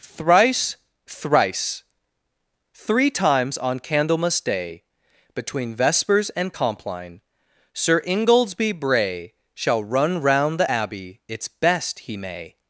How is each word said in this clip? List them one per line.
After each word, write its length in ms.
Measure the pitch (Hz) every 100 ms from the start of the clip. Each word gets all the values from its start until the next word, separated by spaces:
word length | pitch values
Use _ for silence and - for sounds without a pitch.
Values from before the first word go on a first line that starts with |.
Thrice 760 | - - 160 180 247 254 - - _ _ -
thrice 760 | - 147 139 98 - - - _ _ _ _ _ _ _ _ _
three 380 | - - 226 285
times 460 | - 185 135 127 -
on 220 | 127 131
Candlemas 640 | - 151 151 160 175 -
day, 420 | - 98 87 82 _ _ _ _ _
Between 400 | - 117 139 120
Vespers 540 | 113 135 170 - 202 202
and 220 | - 185
Compline, 720 | - 127 104 104 90 90 87 _ _ _ _ _
Sir 280 | - - 165 -
Ingoldsby 720 | 190 226 240 233 180 220 175
Bray 560 | 135 123 98 90 85 _ _ -
Shall 240 | - 117
run 380 | 104 127 156 180
round 400 | 139 139 151 160
the 100 | 180
Abbey, 540 | 120 104 104 92 95 -
its 180 | 110 -
best 520 | _ 165 175 - -
he 180 | - 104
may. 380 | 95 87 82 _